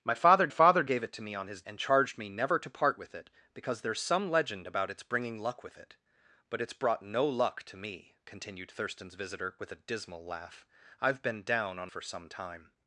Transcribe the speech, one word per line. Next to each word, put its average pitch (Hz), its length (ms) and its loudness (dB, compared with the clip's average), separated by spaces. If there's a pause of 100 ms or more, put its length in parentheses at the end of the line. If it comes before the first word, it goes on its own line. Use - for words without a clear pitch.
My 117 120 2
father 185 340 8
father 170 340 8
gave 127 180 2
it 113 120 -6
to - 100 -10
me 104 100 -8
on 98 140 -6
his 98 160 -12
and 107 140 -12
charged 135 400 4
me 107 120 -8
never 127 280 0
to 156 120 -6
part 139 280 2
with 92 160 -12
it, 85 160 -14 (240)
because 120 280 -6
there's 113 200 -2
some 185 300 0
legend 123 340 0
about 95 240 -2
its - 140 -12
bringing 120 340 -4
luck 110 260 -6
with - 140 -16
it. - 200 -20 (520)
But 117 120 -4
it's 117 120 -4
brought 113 300 2
no 113 240 2
luck 123 360 0
to - 140 -16
me," 98 380 -12 (100)
continued 92 460 -12
Thurston's 95 440 -8
visitor, 92 440 -6
with 101 120 -8
a 87 120 -12
dismal 90 420 -8
laugh. 85 400 -10 (340)
"I've 135 220 0
been 113 220 -4
down 104 340 0
on 90 140 -8
for 90 160 -10
some 87 280 -10
time. 85 420 -12 (140)